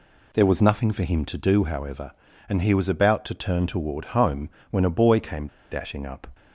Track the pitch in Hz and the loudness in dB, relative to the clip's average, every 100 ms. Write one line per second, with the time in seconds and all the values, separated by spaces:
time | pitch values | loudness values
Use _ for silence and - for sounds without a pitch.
0 | _ _ _ - 98 92 104 104 110 104 | _ _ _ 2 4 6 4 4 -2 -2
1 | 82 82 71 76 95 104 80 73 71 69 | -2 -2 -2 -2 2 2 0 -4 -8 -10
2 | 69 _ _ _ - 98 90 98 90 87 | -14 _ _ _ -4 -2 2 2 2 2
3 | 101 107 - - - 90 90 90 76 73 | 2 2 -4 -8 -2 0 0 -2 -4 -6
4 | - 117 104 71 76 _ _ 98 92 85 | -4 0 0 0 -8 _ _ 0 0 4
5 | 117 110 - 76 73 _ _ 71 - 71 | 4 4 0 -10 -10 _ _ -10 -8 -10
6 | 69 67 - - _ | -10 -12 -16 -20 _